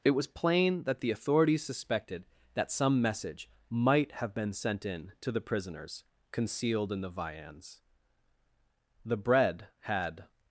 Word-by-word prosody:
It 140 Hz, -, +7 dB
was 140 Hz, +1 st, +1 dB
plain 180 Hz, +1 st, +3 dB
that 135 Hz, -1 st, -2 dB
the 120 Hz, -, +1 dB
authorities 155 Hz, +8 st, +4 dB
suspected 135 Hz, -4 st, -4 dB, 0.3 s
that -, -, -1 dB
some 135 Hz, -2 st, +4 dB
message 110 Hz, -, -2 dB, 0.2 s
might 130 Hz, +5 st, +4 dB
have 120 Hz, -5 st, -5 dB
been 105 Hz, -1 st, -3 dB
sent 105 Hz, 0 st, -3 dB
in 90 Hz, -2 st, -6 dB
to 130 Hz, -, -3 dB
the 115 Hz, -1 st, -1 dB
prisoners, 90 Hz, -8 st, -6 dB, 0.3 s
concealed 115 Hz, -2 st, -1 dB
in 100 Hz, -2 st, -3 dB
the 95 Hz, -, -6 dB
viands. 80 Hz, -3 st, -10 dB, 1.2 s
The 115 Hz, +1 st, 0 dB
bread 125 Hz, +6 st, +4 dB
had -, -, -3 dB
115 Hz, 145 wpm, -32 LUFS, 100-135 Hz, 1.2 s, It